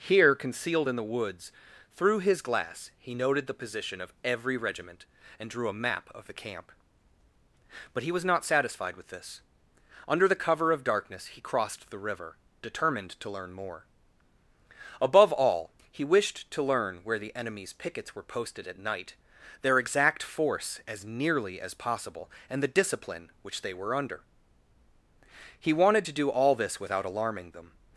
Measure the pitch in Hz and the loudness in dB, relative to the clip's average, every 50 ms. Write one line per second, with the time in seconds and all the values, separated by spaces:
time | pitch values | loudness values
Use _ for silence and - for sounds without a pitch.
0 | - - 185 196 175 143 139 - - 131 120 - - 170 165 160 151 135 123 120 | 4 6 8 10 10 8 8 6 -2 -6 -6 -4 -4 0 0 2 2 0 0 -2
1 | 110 107 117 123 113 101 95 90 - - _ - - - - - - _ _ - | -4 -2 -2 -2 -2 -2 -4 -10 -16 -20 _ -20 -20 -20 -20 -20 -20 _ _ 2
2 | 185 202 214 208 180 202 190 - - 123 117 104 85 85 85 - - - _ _ | 4 4 4 4 4 2 2 2 2 0 0 0 0 -2 -8 -16 -16 -18 _ _
3 | - 127 123 120 127 135 139 143 135 127 101 - 127 113 104 107 98 - 98 92 | -12 -10 -4 0 2 2 2 2 0 -4 -8 -8 -8 -8 -6 -6 -6 -6 -8 -8
4 | 92 - _ _ - 123 123 117 117 131 131 120 113 104 95 - 90 90 87 _ | -10 -12 _ _ -2 -2 -2 0 -2 -2 -2 -2 -2 -4 -4 -6 -12 -14 -18 _
5 | - _ _ _ - - - _ 110 113 104 120 120 107 98 107 117 123 104 90 | -20 _ _ _ -20 -20 -14 _ -12 -8 -6 -4 -4 -4 -4 -2 -2 -2 -2 -4
6 | - - - - 104 - 101 - - 110 95 85 - - - _ _ _ _ _ | -6 -14 -20 -18 -16 -16 -16 -14 -12 -12 -12 -12 -16 -18 -20 _ _ _ _ _
7 | _ _ _ _ _ _ _ _ _ _ _ _ _ _ - - - - _ 127 | _ _ _ _ _ _ _ _ _ _ _ _ _ _ -20 -20 -20 -8 _ -6
8 | 117 160 175 180 170 185 175 165 - - 160 147 131 117 - - 95 90 90 92 | -4 -2 -2 0 2 2 0 0 2 2 2 2 2 0 -4 -6 -8 -8 -8 -10
9 | 90 - 95 90 - - - - _ _ _ _ _ _ _ _ _ _ - - | -16 -14 -14 -14 -14 -14 -16 -18 _ _ _ _ _ _ _ _ _ _ -20 -18
10 | - - 143 170 185 190 180 - - 165 165 156 165 160 160 143 127 127 107 101 | -4 -2 2 2 4 2 2 0 2 0 2 2 4 2 2 2 2 0 0 0
11 | - - 98 92 - - - - - - - 127 110 95 - - - - 117 98 | -2 -4 -14 -14 -14 -16 -16 -16 -8 -2 0 0 0 0 -4 -14 -14 -14 -12 -8
12 | 101 107 101 90 85 82 - _ _ _ _ _ - 113 - - 160 160 139 107 | -6 -6 -6 -6 -8 -14 -14 _ _ _ _ _ -14 -10 -4 0 0 0 0 -2
13 | 95 87 - _ - 110 98 95 92 90 90 92 98 92 85 82 - _ _ _ | -6 -10 -14 _ -10 -8 -8 -8 -8 -10 -10 -10 -10 -10 -10 -12 -16 _ _ _
14 | _ _ _ _ _ _ _ _ _ _ _ _ _ _ - - - - - - | _ _ _ _ _ _ _ _ _ _ _ _ _ _ -20 -20 -18 -18 -2 -2
15 | - 131 131 196 214 180 - 131 135 120 90 82 82 - _ _ - _ _ - | 0 8 10 8 8 8 6 2 2 2 2 0 -4 -10 _ _ -20 _ _ -6
16 | 143 143 175 202 202 - - - - _ - 160 143 135 135 123 107 95 90 87 | 2 4 4 4 4 2 -6 -10 -14 _ -4 -2 0 2 2 2 0 -2 -6 -8
17 | 90 110 113 104 104 107 - 123 117 113 107 104 95 - - _ - - - 117 | -4 -4 -4 -4 -4 -8 -8 -8 -8 -8 -8 -10 -12 -14 -14 _ -10 -8 -8 -8
18 | 104 - - 104 - - - 123 117 - - 107 - 90 92 92 98 110 107 90 | -12 -10 -14 -14 -14 -6 -6 -6 -6 -6 -8 -12 -12 -12 -12 -8 -4 -4 -4 -4
19 | 90 - - _ _ _ _ - - - - - - 135 131 127 120 - - 143 | -8 -14 -20 _ _ _ _ -20 -20 -20 -16 -2 2 6 6 6 4 2 2 4
20 | 143 156 - - - - - - 156 139 101 87 - - - - - - 110 101 | 4 4 4 2 -12 -8 -2 0 2 2 0 -2 -4 -10 -10 -12 -10 -12 -12 -10
21 | 98 107 113 120 143 165 160 139 107 95 90 - - 90 - - - 120 117 107 | -10 -10 -4 -2 0 0 0 0 -2 -4 -8 -10 -12 -12 -12 -8 -4 -4 -4 -4
22 | - 104 82 82 87 - - - - - 131 139 139 135 123 - 196 - - - | -6 -12 -12 -12 -14 -14 -18 -20 -12 -8 -2 -2 -2 2 2 2 2 2 -2 -4
23 | - - 87 82 85 - _ _ _ 101 - - - 101 92 90 98 107 123 139 | -6 -10 -10 -10 -12 -18 _ _ _ -12 -12 -8 -6 -6 -6 -4 -4 -2 -2 -2
24 | 143 117 87 - - _ _ _ _ _ _ _ _ _ _ _ _ _ _ _ | -2 -4 -8 -12 -14 _ _ _ _ _ _ _ _ _ _ _ _ _ _ _
25 | _ _ _ _ - _ - - - - - _ - 160 156 160 180 202 214 220 | _ _ _ _ -20 _ -20 -20 -20 -20 -20 _ 0 0 4 6 6 6 6 4
26 | 180 156 143 147 147 139 - 123 135 143 135 113 107 92 - - 98 92 98 95 | 2 0 -2 0 0 2 2 4 6 6 6 4 0 -2 -2 -6 -4 -2 -2 -2
27 | 95 92 92 107 110 113 107 95 87 85 85 87 85 85 _ _ _ _ _ | -2 -2 -4 -2 -2 -2 -4 -6 -12 -14 -16 -18 -20 -20 _ _ _ _ _